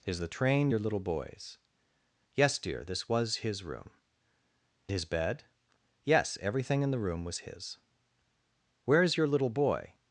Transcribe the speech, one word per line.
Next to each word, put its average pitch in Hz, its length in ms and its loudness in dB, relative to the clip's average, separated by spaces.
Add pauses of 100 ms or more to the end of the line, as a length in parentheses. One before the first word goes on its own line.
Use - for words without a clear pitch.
"Is 87 140 -2
the 85 80 -2
train 139 440 2
your 117 100 2
little 104 220 0
boy's?" - 580 -6 (720)
"Yes, 139 260 4
dear. 67 260 -4
This 90 240 -6
was 113 300 2
his 98 260 -4
room." 65 260 -8 (1000)
"His 87 140 -2
bed?" 85 380 -2 (600)
"Yes; - 360 2
everything 131 440 0
in 139 80 0
the 127 80 0
room 87 240 -2
was - 260 -8
his." - 280 -12 (1080)
"Where 156 160 6
is 175 160 2
your 156 80 4
little 139 240 2
boy?" 110 460 0 (160)